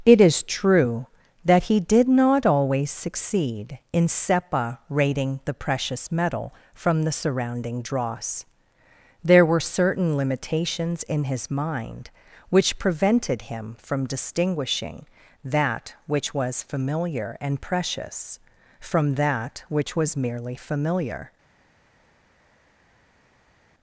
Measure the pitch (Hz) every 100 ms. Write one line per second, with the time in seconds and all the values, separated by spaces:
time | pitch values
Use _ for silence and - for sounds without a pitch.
0 | - 226 185 - - - 190 185 123 117
1 | 127 _ _ _ 170 180 - 214 170 220
2 | 247 262 262 277 202 143 135 135 143 -
3 | - - - 202 139 110 - 139 _ 170
4 | 170 - - 180 - 143 117 123 _ 143
5 | 143 143 135 135 - 135 - 131 - 127
6 | - 165 175 113 113 - _ - 175 160
7 | 156 151 156 127 120 120 117 120 120 135
8 | 117 113 - - - _ _ _ _ _
9 | _ _ 160 180 165 165 - - 185 185
10 | 175 143 135 131 - 160 170 - 170 170
11 | - 156 135 - - 143 156 139 117 117
12 | - _ - - - 185 - - 196 156
13 | 196 233 - 120 - 113 110 113 - 139
14 | 131 135 - - 180 165 127 - 80 -
15 | - _ - _ 135 147 139 117 - -
16 | - 147 - 143 127 123 - 139 131 156
17 | 175 139 104 - 139 139 - 180 175 -
18 | - - - - _ _ _ _ - 170
19 | 147 135 147 123 117 - - 151 143 170
20 | 151 143 123 120 120 127 - 143 151 185
21 | 135 73 - _ _ _ _ _ _ _
22 | _ _ _ _ _ _ _ _ _ _
23 | _ _ _ _ _ _ _ _